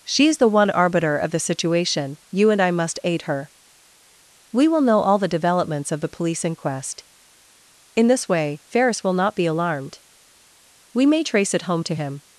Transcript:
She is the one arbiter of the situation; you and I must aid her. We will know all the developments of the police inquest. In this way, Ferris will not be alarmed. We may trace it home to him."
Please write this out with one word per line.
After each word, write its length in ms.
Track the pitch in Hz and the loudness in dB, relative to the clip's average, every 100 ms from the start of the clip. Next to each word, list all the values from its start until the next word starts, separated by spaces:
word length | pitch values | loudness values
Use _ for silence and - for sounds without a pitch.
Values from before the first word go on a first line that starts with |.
She 240 | - - 294 | -4 2 2
is 100 | 311 | 4
the 100 | 233 | 2
one 220 | 208 202 | 4 2
arbiter 480 | 175 180 175 160 147 | 2 2 2 0 -2
of 140 | 156 | -2
the 80 | 160 | -4
situation; 760 | - 170 170 170 175 165 139 147 _ | -4 -4 0 0 -2 -4 -6 -10 _
you 180 | 185 214 | 2 2
and 120 | 208 | 4
I 120 | 180 | 2
must 280 | 175 165 - | 0 -4 -4
aid 180 | 180 165 | -4 -4
her. 300 | - 139 139 _ _ _ _ _ _ _ _ _ _ | -4 -6 -6 _ _ _ _ _ _ _ _ _ _
We 160 | 220 311 | 2 2
will 140 | 320 | 4
know 180 | 254 214 | 4 4
all 180 | 190 202 | 2 0
the 100 | 190 | 0
developments 640 | 170 175 180 165 151 143 | 0 0 0 -2 -4 -4
of 80 | 156 | -6
the 80 | 160 | -6
police 360 | - 170 160 | -4 -4 -2
inquest. 600 | 170 160 151 135 - - - _ _ _ _ _ _ _ _ - | -6 -4 -6 -6 -10 -14 -18 _ _ _ _ _ _ _ _ 2
In 120 | 233 | 2
this 200 | 254 - | 2 0
way, 340 | 170 151 147 _ | -2 -2 -6 _
Ferris 380 | 233 254 214 | 0 0 0
will 100 | 190 | -2
not 220 | 185 196 - | 0 0 0
be 100 | 170 | -2
alarmed. 540 | 160 175 147 135 - _ _ _ _ _ _ _ _ _ | 0 -2 -4 -8 -16 _ _ _ _ _ _ _ _ _
We 120 | 233 277 | 2 2
may 180 | 311 | 2
trace 320 | 302 214 196 | 2 0 0
it 100 | 175 | -2
home 200 | 185 170 | -2 -4
to 120 | 165 | -4
him." 300 | 156 143 139 _ | -6 -6 -10 _